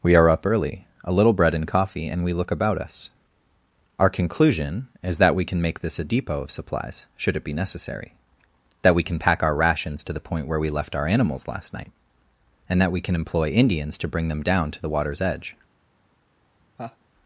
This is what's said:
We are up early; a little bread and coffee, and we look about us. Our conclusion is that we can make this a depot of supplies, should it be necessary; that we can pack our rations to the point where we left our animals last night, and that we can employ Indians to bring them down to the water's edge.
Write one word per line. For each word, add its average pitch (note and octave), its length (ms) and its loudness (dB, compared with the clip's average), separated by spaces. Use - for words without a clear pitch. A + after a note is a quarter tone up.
We F2 120 6
are E2 160 8
up D#2+ 160 0
early; F#2 400 -2
a - 80 -6
little G#2+ 220 4
bread E2+ 200 4
and D#2+ 140 -2
coffee, F#2 400 -2
and F2 160 -4
we F2 100 0
look F2 160 -4
about F#2+ 300 -2
us. - 320 -12
Our F#2+ 100 4
conclusion F#2 800 0
is F2+ 140 -2
that F2 180 6
we F#2 80 0
can F2+ 160 -2
make E2 200 -2
this - 200 -4
a D#2+ 60 -4
depot A2+ 340 -2
of C#2 100 -10
supplies, - 560 -10
should - 180 -2
it D2+ 80 -4
be D2+ 80 -6
necessary; D2+ 600 -6
that F2+ 120 8
we E2+ 100 4
can E2+ 140 -2
pack E2+ 260 2
our D#2 100 2
rations D#2 500 0
to D#2+ 100 -8
the D2+ 120 -8
point D#2+ 200 -4
where D#2 140 -2
we D#2 100 0
left D2 260 -4
our D2 100 -2
animals F2 420 0
last - 260 -10
night, - 180 -14
and F2+ 100 4
that F#2 120 2
we F2+ 100 -2
can F#2 120 -2
employ E2 360 0
Indians D#2+ 480 2
to - 100 -4
bring E2 200 -2
them D#2 140 -4
down E2+ 300 0
to - 80 -16
the E2 80 -6
water's D2 340 -2
edge. F2 380 -4